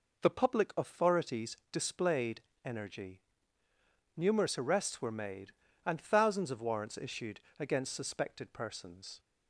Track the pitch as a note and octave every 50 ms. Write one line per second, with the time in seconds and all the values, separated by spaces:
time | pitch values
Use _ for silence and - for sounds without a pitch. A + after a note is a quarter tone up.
0 | _ _ _ _ - F3 - - B3+ B3+ - A3+ G3 - - - C#3+ - - -
1 | F3 F3 F3 E3+ D#3 - C3 A2+ A2+ A2+ - _ _ _ - D#3 - - - -
2 | F3+ F3 D#3+ C3+ A#2+ A#2 A2+ - _ _ _ _ _ C3+ A#2+ A2 G#2 F#2+ - -
3 | G2 F#2 F#2 - _ _ _ _ _ _ _ _ _ _ _ _ _ _ _ _
4 | _ _ _ - E3 G3 A3 G#3+ F#3 D3 - - B2 C3 F3 G#3 - - - -
5 | - A#2 A2 A2 G#2+ G2+ F#2+ G2 G2 - _ _ _ _ _ _ _ E3+ E3+ D#3+
6 | - - - G#3 A3 A3 F#3+ G3+ F#3 C3 C3+ G#2+ A#2 A#2 A2+ G#2+ G#2+ A2 - -
7 | - C3 - - A#2+ A2 G2+ - _ - _ - D#3 C3+ D3+ C3+ C3 - - -
8 | C3+ - - - D3 - _ - D3 - - - A#2+ G#2+ - - - F#2 F2 F#2
9 | F#2+ - - - _ _ _ _ _